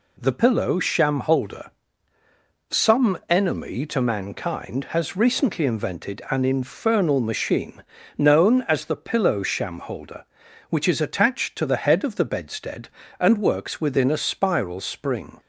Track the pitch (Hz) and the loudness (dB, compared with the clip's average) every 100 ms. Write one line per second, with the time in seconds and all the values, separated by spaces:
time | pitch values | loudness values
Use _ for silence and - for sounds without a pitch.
0 | _ _ 131 131 247 175 101 170 - - | _ _ -2 2 2 4 0 -2 -2 2
1 | 151 147 - 156 98 - - _ _ _ | 2 2 2 0 0 -10 -16 _ _ _
2 | _ _ _ _ _ _ _ - - 240 | _ _ _ _ _ _ _ 0 2 4
3 | 233 175 - 175 190 131 - 101 - 139 | 4 0 0 2 2 -2 -4 -6 -4 0
4 | 123 107 95 - 175 113 - 123 - 170 | 0 0 -4 -6 -6 -6 -6 -8 -2 -4
5 | 165 180 240 - 247 - 139 113 104 85 | -2 0 0 2 -2 0 0 0 -4 -4
6 | - 101 - 135 131 135 127 - 226 226 | -8 -10 -2 0 2 0 -4 -4 0 2
7 | 170 139 113 107 - 151 - - - - | 2 2 0 -2 0 0 -2 -14 -20 -20
8 | - - 147 151 190 254 247 156 - 156 | -14 2 6 6 6 4 2 -2 -2 -8
9 | - 233 185 104 98 - 101 85 - 87 | -2 2 2 0 -4 -4 -4 -6 -8 -10
10 | 76 - - _ - - _ 160 185 147 | -10 -16 -16 _ -20 -20 _ 0 0 0
11 | 147 - 226 254 - - 139 127 - 175 | -2 2 0 2 -8 -4 -2 0 2 2
12 | 269 196 151 92 82 - - - - - | 0 -2 -2 -2 -6 -10 -10 -10 -14 -20
13 | - - 180 214 202 98 - - 151 135 | -20 0 2 4 2 0 -6 -4 0 2
14 | 127 151 - - 190 165 92 90 - - | 2 0 -4 -2 0 0 -2 -6 -10 -8
15 | 139 117 76 - | -4 -4 -6 -16